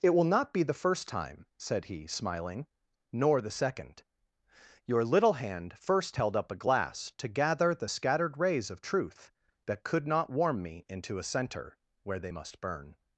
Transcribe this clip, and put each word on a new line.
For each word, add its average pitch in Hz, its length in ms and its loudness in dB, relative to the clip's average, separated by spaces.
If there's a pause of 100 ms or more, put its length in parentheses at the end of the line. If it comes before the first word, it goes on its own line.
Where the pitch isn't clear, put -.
"It 180 120 6
will 170 80 8
not 180 280 4
be 180 120 2
the 143 100 0
first - 340 0
time," 76 380 -6 (140)
said 101 260 -2
he 80 220 -8
smiling, 90 580 -6 (460)
"nor 139 280 4
the 107 120 -4
second. - 500 -4 (880)
Your 117 180 4
little 196 280 6
hand 95 440 -6
first 190 400 0
held 107 220 2
up 101 160 -2
a - 20 -4
glass 110 640 0
to - 100 -8
gather 156 480 2
the 143 140 -4
scattered 147 500 0
rays 151 340 0
of 90 120 -10
truth - 500 -2 (320)
that 104 200 -4
could 156 220 -2
not 156 220 2
warm 135 340 0
me 82 280 -10
into 95 280 -6
a 90 60 -6
centre - 540 -6 (240)
where 95 180 -4
they 90 100 -6
must 82 320 -10
burn." 80 360 -8 (220)